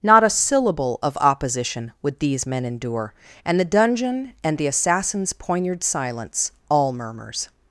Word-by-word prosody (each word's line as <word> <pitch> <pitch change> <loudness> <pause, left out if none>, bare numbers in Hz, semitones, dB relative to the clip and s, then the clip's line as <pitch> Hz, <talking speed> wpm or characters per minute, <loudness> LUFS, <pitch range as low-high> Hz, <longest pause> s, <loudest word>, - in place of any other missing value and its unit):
Not 220 +1 +9
a 220 - +6
syllable 205 - +2
of 150 -3 -2
opposition 125 -4 0
would 145 -1 -4
these 135 -3 -1
men 130 -1 -3
endure, 115 -2 -6 0.3
and 175 +1 +2
the 185 - +3
dungeon 245 +6 +1
and 155 -1 0
the 150 -1 -1
assassin's 185 +6 +1
poignard 180 0 -3
silence 120 -5 -1 0.2
all 145 -2 +3
murmurs. 115 -2 -8
145 Hz, 150 wpm, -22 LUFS, 125-190 Hz, 0.3 s, Not